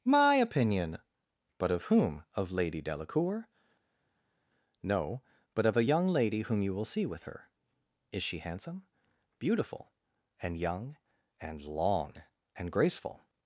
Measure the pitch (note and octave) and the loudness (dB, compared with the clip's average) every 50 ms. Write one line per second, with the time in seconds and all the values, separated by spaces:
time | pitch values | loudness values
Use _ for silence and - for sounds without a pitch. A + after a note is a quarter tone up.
0 | _ B3 C#4 C#4+ C#4+ C#4+ C#4 C4+ A#3+ A#3 - C#3+ A#2+ A2 G#2 F#2+ F2 D#2+ D#2+ - | _ 4 6 6 8 6 6 6 4 4 4 2 4 4 4 2 0 -2 -4 -10
1 | _ _ _ _ _ _ _ _ _ _ _ _ F#2 F2 F2+ E2+ - - A3 A#3 | _ _ _ _ _ _ _ _ _ _ _ _ 0 2 2 0 2 4 4 4
2 | D3+ F2 D2 D2+ - _ _ G#2+ G2 F2 F2+ F2+ F2+ E2 D#2+ D#2+ C#2+ D2+ D2+ D2 | 4 2 -2 -6 -14 _ _ -4 -4 -2 0 0 0 0 -2 -4 -6 -6 -6 -6
3 | D#2 - - D#3 E3+ F3+ G3+ A3+ A3+ _ _ _ _ _ _ _ _ _ _ _ | -8 -2 0 0 0 0 -2 -6 -8 _ _ _ _ _ _ _ _ _ _ _
4 | _ _ _ _ _ _ _ _ _ _ _ _ _ _ _ _ - F#2 G2+ F#2 | _ _ _ _ _ _ _ _ _ _ _ _ _ _ _ _ -2 0 0 0
5 | D2+ D2+ A2 C3 _ _ _ _ _ _ _ A2+ G#2+ A2 G2+ A#2+ A#2 B2 D3 E3+ | 0 -2 -6 -10 _ _ _ _ _ _ _ 2 2 2 4 4 2 4 2 2
6 | F3+ F#3 F3+ D3 A#2+ G#2+ G2+ A2 A2 - A#2 G#2 G2+ G2 F#2 G2 G#2+ - - G#3+ | 2 2 2 2 2 2 0 -2 -2 0 0 0 0 0 -2 -4 -4 -4 -4 -4
7 | G3+ B2 E2+ D#2+ - - - - - _ _ _ _ _ _ _ _ _ _ _ | -4 -4 -6 -8 -10 -14 -14 -16 -20 _ _ _ _ _ _ _ _ _ _ _
8 | _ _ - F#2+ - - - E2 - F2 F2 F#2+ - E3+ E3+ F#3+ - _ _ _ | _ _ -8 -6 -6 -4 -6 -6 -8 -8 -8 -8 -8 -10 -12 -12 -14 _ _ _
9 | _ _ _ _ _ _ _ _ - D#3+ A#3 G#3 - - - - - _ _ _ | _ _ _ _ _ _ _ _ -2 0 0 0 -2 -4 -8 -14 -14 _ _ _
10 | _ _ _ _ _ _ _ _ - F2+ E2+ E2 E2+ E2+ F2 F#2+ A2+ C3+ D3 _ | _ _ _ _ _ _ _ _ -4 -4 -2 0 -2 -2 -2 -2 -6 -10 -12 _
11 | _ _ _ _ _ _ _ _ - D#2 D#2 D2+ C#2+ D2 D2+ D#2 E2 G2 G2+ E2+ | _ _ _ _ _ _ _ _ -12 -10 -10 -10 -10 -8 -4 0 2 2 2 0
12 | D2 D2+ - E2+ - _ _ _ _ _ _ - F2 F2 F2 G2 C#3 F3+ - - | -2 -6 -10 -20 -20 _ _ _ _ _ _ -8 -8 -4 0 0 2 2 0 -4
13 | - - - - _ _ _ _ _ | -6 -10 -12 -12 _ _ _ _ _